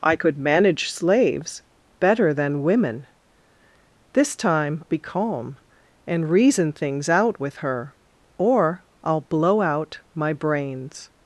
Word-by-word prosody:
I 160 +1 +4
could 160 -2 0
manage 155 +4 +3
slaves 195 +8 +1 0.4
better 195 -3 +4
than 145 -1 -2
women. 195 +10 +1 1.1
This 290 +2 +2
time 155 -1 -1
Be 165 - -2
calm, 185 -4 -5 0.5
and 165 -2 -2
reason 190 - +4
things 145 0 -5
out 210 +6 +3
with 140 +1 -7
her, 130 0 -6 0.4
or 185 -5 +2 0.2
I'll 155 -3 -2
blow 175 +6 +2
out 155 -4 -2 0.2
my 155 -1 -2
brains." 140 -2 -5
160 Hz, 125 wpm, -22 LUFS, 145-185 Hz, 1.1 s, I